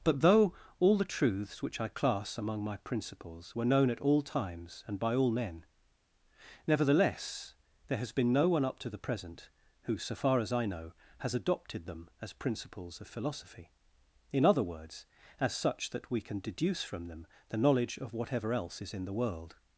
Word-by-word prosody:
But, 155 -4 +3
though 195 +2 +8 0.3
all 195 +4 +7
the 200 - +1
truths 105 - -1
which - - -4
I - - -1
class 100 +1 -1
among 110 -1 -3
my 105 -1 -4
principles 85 -1 -8
were 115 +1 -2
known 135 0 +5
at 120 - -5
all 145 +1 +5
times, 90 - -6
and 105 -2 -4
by 115 +3 0
all 130 -1 +4
men, 105 -9 -4 1.0
nevertheless, 150 -2 +2 0.3
there - - -1
has 120 -2 -5
been 120 -3 +3
no 145 +6 +5
one 160 -6 +3
up 130 - -4
to 120 - -6
the 105 -3 -10
present, 90 -9 -7 0.3
who, - - -2
so - - -5
far 130 -2 +3
as 115 +1 -3
I 120 -1 +2
know, 85 -5 -6 0.3
has - - -3
adopted - - -2
them 85 -1 -11
as - - -8
principles 85 -2 -6
of - - -13
philosophy: - - -8 0.6
in - - +3
other - - +7
words, 80 -1 -10 0.4
as - - +1
such - - -1
that - - -8
we 120 -3 -1
can 105 -1 -6
deduce 170 - -2
from 85 0 -8
them 85 -1 -13 0.2
the 110 - -5
knowledge 125 0 +4
of 130 -3 -9
whatever 120 -1 -2
else 95 -8 -4
is 100 - -8
in 95 -3 -6
the 100 +3 -6
world. 85 -10 -3
115 Hz, 190 wpm, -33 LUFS, 90-135 Hz, 1.0 s, though